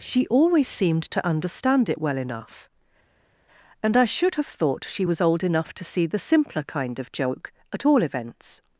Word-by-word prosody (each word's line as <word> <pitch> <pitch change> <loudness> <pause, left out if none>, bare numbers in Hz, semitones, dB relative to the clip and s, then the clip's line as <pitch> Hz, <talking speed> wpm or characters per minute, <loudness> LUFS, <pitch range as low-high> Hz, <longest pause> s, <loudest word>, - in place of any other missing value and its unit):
She 255 0 +1
always 295 +3 +4
seemed 165 -4 0
to - - -2
understand 180 - +1
it - - -3
well 145 -3 -1
enough, 125 -4 -9 1.1
and 215 +3 +3
I 250 - +6
should 360 - +1
have 295 -1 -1
thought 145 -5 -2
she 190 - -3
was 175 -3 0
old 170 0 +2
enough 160 -4 -1
to - - -9
see 170 0 -1
the 200 +6 -3
simpler 305 - +1
kind 135 -4 -6
of 130 - -10
joke, 130 -2 -4 0.2
at - - -6
all 285 -4 +5
events. 125 -6 -8
170 Hz, 185 wpm, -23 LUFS, -, 1.1 s, I